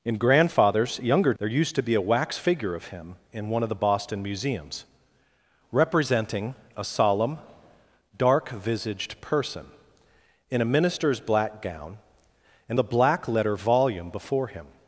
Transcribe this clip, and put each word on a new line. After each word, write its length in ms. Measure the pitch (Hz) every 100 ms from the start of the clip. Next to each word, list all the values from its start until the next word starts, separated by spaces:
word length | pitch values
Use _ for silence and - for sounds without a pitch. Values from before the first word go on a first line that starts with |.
In 120 | 117
Grandfather's 800 | 110 120 139 165 - 104 107 123 -
younger 360 | 120 151 156 110
there 80 | 104
used 260 | 127 156
to 80 | -
be 140 | 117 110
a 60 |
wax 360 | 95 117 156 -
figure 380 | - 170 101 85
of 120 | -
him 280 | 90 82 92 _
in 180 | 110 107
one 140 | 113
of 60 | 113
the 60 | 104
Boston 460 | 104 101 - 101
museums, 640 | 101 98 135 104 69 - - _ _ _ _ _ _ _ _
representing 840 | 123 160 170 127 120 110 104 110 131 - -
a 80 |
solemn, 560 | 98 - 107 101 117 156 - - - _ _ _ _ -
dark 340 | 127 143 -
visaged 680 | 113 101 113 113 98 - -
person, 460 | - 151 131 85 67 - _ _ _ _ _ _ _
in 100 | 123
a 40 | 117
minister's 540 | 139 175 - 156 117
black 440 | - 107 107 -
gown, 340 | 95 80 76 110 _ _ _ _ _ _ -
and 80 | 120
a 140 | 110
black 340 | 120 131 160 -
letter 300 | 113 107 101
volume 540 | 104 123 135 92 87
before 380 | 98 - 135 123
him. 200 | 92 71 _